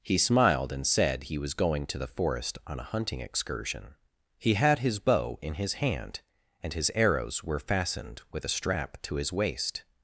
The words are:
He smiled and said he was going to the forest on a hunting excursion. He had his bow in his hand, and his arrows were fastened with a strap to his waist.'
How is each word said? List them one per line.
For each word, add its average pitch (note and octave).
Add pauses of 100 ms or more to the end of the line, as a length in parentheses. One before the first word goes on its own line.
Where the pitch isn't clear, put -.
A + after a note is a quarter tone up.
He F#2+
smiled E2+
and C#2
said C2
he D2+
was C#2+
going D#2
to -
the C2
forest C2+
on C#2
a B1+
hunting G#2+
excursion. - (420)
He A2+
had C#3
his A2+
bow B1+
in D#2
his G2
hand, G2 (420)
and E2
his D#2
arrows D#2
were D#2
fastened - (100)
with D#2
a -
strap -
to -
his C#2+
waist.' F2+ (200)